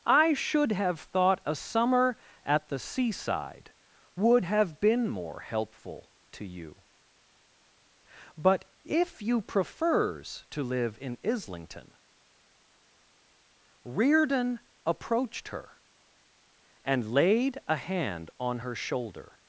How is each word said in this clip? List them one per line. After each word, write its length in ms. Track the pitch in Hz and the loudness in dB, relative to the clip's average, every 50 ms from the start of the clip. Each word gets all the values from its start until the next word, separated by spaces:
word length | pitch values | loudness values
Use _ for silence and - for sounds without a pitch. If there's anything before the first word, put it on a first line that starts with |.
| _ | _
I 280 | - 254 294 311 330 302 | 4 6 6 6 4 2
should 380 | - - - - 302 294 226 | 0 0 0 2 2 2 2
have 280 | 214 180 202 180 170 156 | 0 0 0 0 -2 -2
thought 420 | - - - 185 185 185 190 - _ | -8 -4 0 4 4 4 4 2 _
a 100 | 139 156 | -4 -4
summer 600 | - - - - 226 233 254 254 247 254 254 233 - - - - - _ | -4 -6 -2 0 0 2 4 4 4 4 2 0 -4 -14 -20 -20 -12 _
at 260 | - 147 156 - - | 0 0 0 0 -2
the 100 | 143 131 | -8 -8
seaside 920 | - - - 254 254 233 - - - - 98 80 71 67 - - - - _ _ _ _ _ _ _ _ _ | -6 -6 -2 -2 -2 -2 -2 -4 -4 -2 -2 -2 -4 -8 -12 -18 -20 -20 _ _ _ _ _ _ _ _ _
would 300 | 175 202 233 240 247 185 | 0 4 6 6 6 4
have 360 | 165 208 214 208 170 151 - | 2 2 2 2 0 0 2
been 300 | 208 214 226 247 240 190 | 2 2 4 2 0 -2
more 320 | 113 95 87 80 73 - | -2 -4 -6 -6 -8 -10
helpful 720 | - - 117 110 110 - - - - 95 80 71 - _ _ _ _ _ - | -10 -2 -2 -2 -2 -2 -8 -14 -12 -12 -12 -12 -14 _ _ _ _ _ -14
to 120 | - 107 | -12 -10
you; 360 | 95 90 87 82 78 - - _ _ _ _ _ _ _ _ _ _ _ _ _ _ _ _ _ _ _ _ _ _ _ _ _ _ - - - - - | -10 -10 -10 -12 -14 -16 -20 _ _ _ _ _ _ _ _ _ _ _ _ _ _ _ _ _ _ _ _ _ _ _ _ _ _ -20 -20 -20 -20 -18
but 280 | - 147 185 190 - - _ _ _ _ | 2 4 4 4 4 -2 _ _ _ _
if 380 | - - 330 359 - - - | 0 0 0 0 0 -4 -8
you 200 | 208 220 247 233 | -2 0 0 0
prefers 1040 | 202 - - 208 180 - - - 320 339 311 202 131 98 82 73 71 - - - - _ | -2 0 0 0 0 0 -4 -2 0 2 2 2 2 0 -2 -6 -12 -14 -14 -16 -16 _
to 120 | - 151 135 | -6 -6 -4
live 340 | 123 127 127 120 117 107 - | -2 0 -2 -2 -2 -4 -8
in 160 | 135 131 123 - - | -10 -10 -10 -4 -2
Islington' 720 | 214 254 226 - 110 90 85 85 - - 80 65 - - _ _ _ _ _ _ _ _ _ _ _ _ _ _ _ _ _ _ _ _ _ _ _ _ _ _ _ _ _ _ _ _ _ _ _ _ _ _ | -2 -2 -2 -6 -10 -10 -10 -10 -14 -16 -18 -18 -20 -20 _ _ _ _ _ _ _ _ _ _ _ _ _ _ _ _ _ _ _ _ _ _ _ _ _ _ _ _ _ _ _ _ _ _ _ _ _ _
Reardon 760 | 127 123 165 233 277 302 320 311 240 277 254 247 247 247 220 _ _ _ _ _ | -6 0 2 2 4 4 4 4 2 0 0 0 -2 -4 -6 _ _ _ _ _
approached 640 | - 170 - - - 226 233 269 226 - - - - | -2 -2 -2 -2 -2 0 0 0 -2 -6 -14 -12 -10
her, 320 | - 80 - - - _ _ _ _ _ _ _ _ _ _ _ _ _ _ _ _ _ _ _ _ _ _ | -10 -10 -10 -12 -20 _ _ _ _ _ _ _ _ _ _ _ _ _ _ _ _ _ _ _ _ _ _
and 280 | 131 135 127 110 107 | 0 0 0 0 0
laid 460 | 117 139 156 185 214 233 254 269 247 - _ | 2 2 4 4 4 2 0 -2 -4 -6 _
a 80 | - 160 | -4 -4
hand 540 | 135 - - 190 185 143 107 87 82 82 80 _ - | -4 -2 -4 -4 -2 -2 -2 -4 -6 -8 -12 _ -6
on 200 | 127 123 123 | -6 -4 -4
her 180 | 120 120 127 120 | -4 -6 -8 -8
shoulder. 640 | - - - 147 127 120 107 90 80 64 - - _ _ | -8 -6 -4 -4 -4 -4 -6 -10 -14 -18 -18 -20 _ _